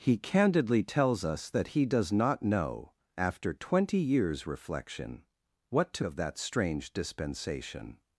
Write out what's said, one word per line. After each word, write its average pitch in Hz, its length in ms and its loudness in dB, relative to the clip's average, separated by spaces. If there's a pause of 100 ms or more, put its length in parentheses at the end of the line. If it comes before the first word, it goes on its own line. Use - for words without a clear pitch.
He 120 160 4
candidly 160 640 4
tells 127 420 2
us 80 280 -4
that - 260 -2
he 147 80 4
does 110 260 2
not 113 320 2
know, 78 520 0 (240)
after 90 340 -2
twenty 190 460 0
years' 127 480 0
reflection, 67 800 -8 (440)
what 160 240 0
to - 140 -4
of 78 140 -4
that 78 200 -4
strange 82 560 -2
dispensation. 71 1040 -8 (220)